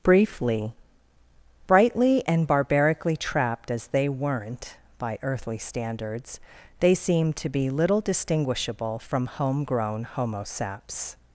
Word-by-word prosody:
Briefly, 120 - +4 0.9
brightly 240 +6 +6
and 165 -1 +2
barbarically 150 +3 +3
trapped 120 -4 -2
as 120 -1 -5
they 135 +1 +1
weren't 130 -4 -5 0.2
by 115 -4 -5
earthly 120 -4 -4
standards, 115 0 -7 0.4
they 180 +1 +6
seemed 165 -4 +1
to 160 - -4
be 135 -3 -1
little 170 +9 +2
distinguishable 125 - -1
from 125 +1 -3
homegrown 125 -6 -2
homo 115 -5 -5
saps. 100 -3 -7
135 Hz, 110 wpm, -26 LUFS, 115-160 Hz, 0.9 s, brightly